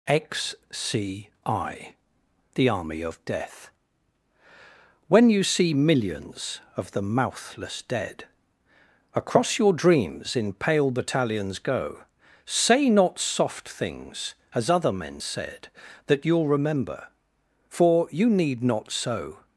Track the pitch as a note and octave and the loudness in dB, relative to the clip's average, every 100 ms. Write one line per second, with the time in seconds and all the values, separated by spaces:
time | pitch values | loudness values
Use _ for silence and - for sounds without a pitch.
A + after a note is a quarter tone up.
0 | - D3 - - - - _ - - A#2 | 2 0 0 -8 -8 -10 _ -10 -4 -4
1 | G2 G2 G#2 _ - G#2 D#2 - - _ | -4 -8 -14 _ -4 -2 -4 -8 -18 _
2 | _ _ _ _ _ - B2+ G2+ D#2+ D#2+ | _ _ _ _ _ 0 2 2 -4 -6
3 | E2 - - F#2 - - - _ _ _ | -8 -8 -6 -6 -8 -16 -20 _ _ _
4 | _ _ _ _ _ - - - _ _ | _ _ _ _ _ -20 -20 -20 _ _
5 | _ G3 A#3+ G3+ F#2+ - F3 C#3 D3+ C#3+ | _ 6 8 6 2 2 2 4 4 4
6 | G2 D2 - - - - - - G#2+ - | 2 -6 -12 -12 -12 -12 -10 -8 -6 -6
7 | G2+ A#2 A#2 - - - F#2 - - A#2+ | -2 0 0 -4 -16 -12 -12 -12 -6 -6
8 | F#2 - - _ _ _ _ _ _ _ | -6 -12 -20 _ _ _ _ _ _ _
9 | _ - - A3+ B3 - G#3 D#3+ F3 E3 | _ -6 2 2 2 2 2 4 4 4
10 | F2 C2+ - B2+ G#2 - - D#3 C3+ B2 | 2 -6 -6 -4 -4 -2 0 2 2 0
11 | - C#3 B2 A2 G2 F#2+ - A#2+ D2 - | -2 -2 -2 -2 -4 -6 -4 -2 -4 -10
12 | - _ _ _ - - - B3 C#4 G#3 | -20 _ _ _ -6 -2 2 4 6 6
13 | F3+ - - - D3 - - - F#2+ C2 | 4 0 -6 0 -2 -2 -16 -6 -6 -6
14 | C2 - - - _ B2 A2+ F3 D#3 F#2+ | -14 -12 -12 -14 _ -4 0 2 2 -2
15 | D2+ C#2+ - - C#2+ - - - - - | -8 -10 -10 -8 -10 -12 -20 -20 -20 -20
16 | - C#3+ D#3+ E3 D3+ C#3+ D3 D3+ F#2 C2+ | 0 0 2 0 2 0 0 -2 -4 -8
17 | - _ _ _ _ _ _ - F3 E3+ | -16 _ _ _ _ _ _ 2 4 4
18 | E3+ D3 A#3+ G3 D#3 B2 B2 A2 - - | 0 0 2 4 2 0 0 0 -4 -8
19 | C3 A2 D2 - _ | -4 -6 -6 -12 _